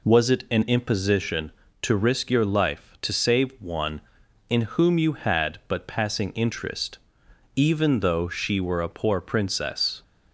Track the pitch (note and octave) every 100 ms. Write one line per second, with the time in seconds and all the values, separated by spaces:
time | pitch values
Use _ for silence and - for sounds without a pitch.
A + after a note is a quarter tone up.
0 | G#2+ A#2 A#2 B2+ - A2+ A2 B2 B2 G2+
1 | G2 G2+ - E2 D#2 _ _ _ - G#2
2 | A2+ C3 - B2 G2+ G2+ F2 D2 - -
3 | - G#2 - A#2+ C3 - F2+ D#2+ D2+ D2+
4 | _ _ _ _ _ A#2+ A2 - E3+ E3+
5 | D#3 C#3 - E2 D#2 D#2 _ F#2 - -
6 | G#2+ - F#2+ - A#2 - - - - -
7 | _ _ _ - _ - D3+ D#3 D#3 B2
8 | F#2+ E2+ F2 - - G2 F2+ F2 E2+ -
9 | A2 F#2+ - A2+ G2 - C#2+ - - -
10 | _ _ _